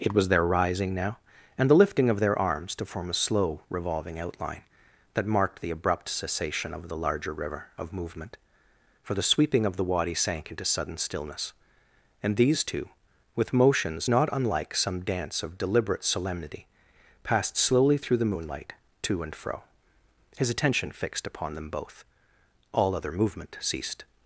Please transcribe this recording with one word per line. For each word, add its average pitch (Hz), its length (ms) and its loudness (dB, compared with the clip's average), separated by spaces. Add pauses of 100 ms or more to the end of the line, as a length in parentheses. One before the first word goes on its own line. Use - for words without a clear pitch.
It 104 140 2
was 95 140 6
their 87 140 6
rising 92 520 2
now, 95 240 -2 (400)
and 135 100 4
the 147 60 10
lifting 170 340 6
of 104 100 2
their 104 180 4
arms 87 380 -2
to 101 120 -6
form 87 240 -6
a - 100 -2
slow 90 480 2
revolving 85 480 -4
outline, 82 460 -8 (500)
that 104 140 0
marked 101 340 0
the 82 80 -6
abrupt 82 400 -2
cessation - 640 -4
of 85 140 -10
the 82 100 -6
larger 78 340 -2
river 76 360 -6 (100)
of 82 160 -8
movement; 82 440 -8 (680)
for - 100 -4
the 95 80 0
sweeping 139 420 4
of 95 140 0
the 98 60 0
Wadi 87 320 0
sank 82 340 -2
into 90 160 -10
sudden 82 320 -2
stillness, - 560 -6 (720)
and 107 120 0
these 127 280 4
two, - 260 -6 (460)
with - 180 0
motions 123 560 4
not 123 240 4
unlike 101 420 -2
some 92 300 -2
dance 90 400 -4
of 85 160 -10
deliberate 101 460 0
solemnity, 90 640 -4 (560)
passed - 320 0
slowly 135 400 4
through 127 220 0
the 107 140 2
moonlight 78 440 -6 (260)
to 87 220 -2
and 78 120 -8
fro. - 280 -8 (720)
His 123 140 0
attention 123 400 0
fixed - 340 -6
upon 78 300 -6
them 78 160 -8
both. - 340 -8 (680)
All 95 240 2
other 78 180 -4
movement 101 480 -2
ceased. - 440 -6 (200)